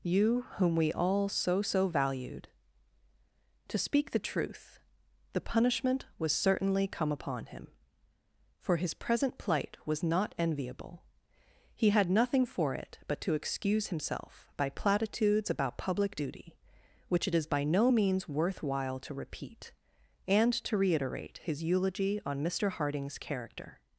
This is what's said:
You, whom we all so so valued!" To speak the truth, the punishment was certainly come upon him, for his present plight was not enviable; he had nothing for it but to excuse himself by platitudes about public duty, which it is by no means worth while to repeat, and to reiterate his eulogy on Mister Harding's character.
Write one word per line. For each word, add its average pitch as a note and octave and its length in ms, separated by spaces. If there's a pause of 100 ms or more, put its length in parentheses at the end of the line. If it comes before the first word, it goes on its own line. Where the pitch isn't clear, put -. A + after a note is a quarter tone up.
You, G#3+ 500
whom F3 220
we D#3+ 160
all G3+ 380
so F#3 320
so G3 260
valued!" C3+ 600 (1200)
To - 100
speak - 320
the G#3+ 100
truth, - 600 (540)
the - 80
punishment B3+ 680 (100)
was D#3+ 160
certainly G3 540
come D3+ 240
upon B2+ 340
him, - 220 (920)
for F3 200
his E3+ 180
present A#3 420
plight - 480
was D#3 160
not E3+ 380
enviable; D3+ 640 (720)
he G#3+ 160
had G3+ 180
nothing B3 380
for C#3+ 260
it - 240 (100)
but D3 140
to D#3 140
excuse G#3 540
himself - 680
by C#3 140
platitudes G#3 800
about C3+ 280
public G3+ 400
duty, - 440 (500)
which F3 180
it D3+ 60
is D#3+ 140
by C#3+ 160
no F#3+ 280
means G3 380
worth E3 360
while C3+ 360
to - 140
repeat, - 580 (560)
and G#3+ 240
to - 240
reiterate C#3 640
his D3+ 260
eulogy F#3+ 600
on C#3+ 180
Mister F3+ 260
Harding's C#3+ 480
character. - 640 (200)